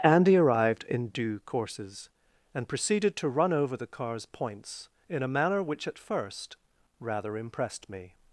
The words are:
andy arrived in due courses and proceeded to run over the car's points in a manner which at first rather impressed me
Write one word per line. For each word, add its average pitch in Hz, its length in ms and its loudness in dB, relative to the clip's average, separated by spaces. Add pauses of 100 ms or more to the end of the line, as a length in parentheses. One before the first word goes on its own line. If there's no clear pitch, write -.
andy 175 320 8
arrived 113 540 4
in 117 200 -2
due 110 360 -4
courses 104 640 -8 (460)
and 123 140 -6
proceeded 208 480 0
to 156 120 -2
run 160 240 2
over 143 220 0
the 117 120 -10
car's 117 380 -8
points - 640 -10 (200)
in 151 140 -4
a 131 40 -2
manner 160 340 0
which 151 260 -6
at - 120 -10
first - 580 -8 (420)
rather 107 380 -6
impressed 117 520 -8
me 92 240 -14 (200)